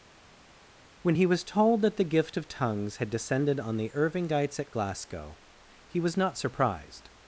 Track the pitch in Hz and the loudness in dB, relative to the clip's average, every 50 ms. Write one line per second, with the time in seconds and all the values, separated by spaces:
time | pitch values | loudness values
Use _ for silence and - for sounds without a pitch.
0 | _ - - - - - - - - - - - - - - - - - - - | _ -20 -20 -20 -20 -20 -20 -20 -20 -20 -20 -20 -20 -20 -20 -20 -20 -20 -20 -2
1 | - 175 160 160 185 175 180 170 - - - 202 214 226 233 214 208 208 208 - | 0 2 4 4 4 4 4 0 0 -2 2 4 4 6 6 4 2 2 2 2
2 | 190 156 151 160 151 - - 175 151 - - - 135 117 107 104 104 104 - - | 0 2 4 2 2 2 -4 -8 -6 -6 -4 -2 -2 0 0 0 -2 -4 -4 -4
3 | 123 107 113 113 - - 135 131 147 143 139 135 110 113 113 110 110 110 - 143 | -4 -4 -2 -4 -2 0 0 2 2 2 0 0 -2 -2 -2 -2 -2 -2 0 0
4 | 151 160 156 180 175 160 156 143 143 143 - - 143 - - 117 101 98 101 - | 0 0 0 -2 -2 0 0 0 0 -2 -4 -8 -8 -4 -2 -2 -2 -2 -4 -6
5 | - - - 80 76 76 73 - - - - - - - - - - - - 175 | -8 -10 -10 -10 -10 -12 -16 -18 -20 -20 -20 -20 -20 -20 -20 -20 -20 -6 -4 0
6 | 165 175 165 190 185 185 - - - 127 - - 135 113 95 78 73 - - - | 0 0 2 2 0 0 -2 -2 -4 -4 0 2 0 0 0 -4 -10 -16 -20 -20
7 | - - - - - | -20 -20 -20 -20 -20